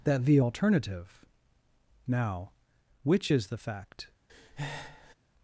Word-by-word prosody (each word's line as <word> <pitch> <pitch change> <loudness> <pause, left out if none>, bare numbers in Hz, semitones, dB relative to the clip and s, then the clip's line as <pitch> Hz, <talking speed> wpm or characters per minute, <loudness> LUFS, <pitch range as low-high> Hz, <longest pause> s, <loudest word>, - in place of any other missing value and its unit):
That 140 -4 +1
the 145 -1 +8
alternative. 120 - +1 0.8
Now, 105 -7 -3 0.5
which 165 +2 +2
is 130 -9 +3
the 115 +4 -8
fact? 100 -2 -11
125 Hz, 90 wpm, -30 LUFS, 100-145 Hz, 0.8 s, the